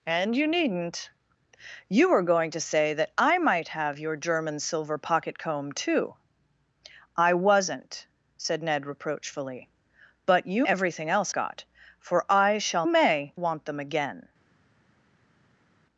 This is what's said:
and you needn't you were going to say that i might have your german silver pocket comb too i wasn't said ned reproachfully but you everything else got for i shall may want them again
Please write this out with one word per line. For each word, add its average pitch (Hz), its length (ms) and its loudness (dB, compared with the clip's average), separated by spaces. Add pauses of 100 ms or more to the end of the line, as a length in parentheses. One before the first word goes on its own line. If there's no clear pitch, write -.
and 185 280 0
you 294 120 2
needn't 240 640 -2 (760)
you 285 220 4
were 247 140 4
going 165 280 2
to 165 80 -6
say 151 360 0
that 151 240 -2
i 294 180 4
might 208 300 0
have 147 320 -4
your 156 160 -4
german 160 440 -2
silver 151 380 -4
pocket 160 400 -2
comb 143 360 -6
too - 420 -2 (1000)
i 175 200 4
wasn't 185 720 2 (280)
said 160 280 -4
ned 147 240 -2
reproachfully 139 840 -8 (560)
but 180 220 4
you 214 180 0
everything 180 460 0
else 185 240 0
got - 320 -6 (340)
for 175 320 0
i 202 260 4
shall 190 300 0
may 208 500 2
want 165 320 -4
them 147 140 -6
again 139 480 -6 (1700)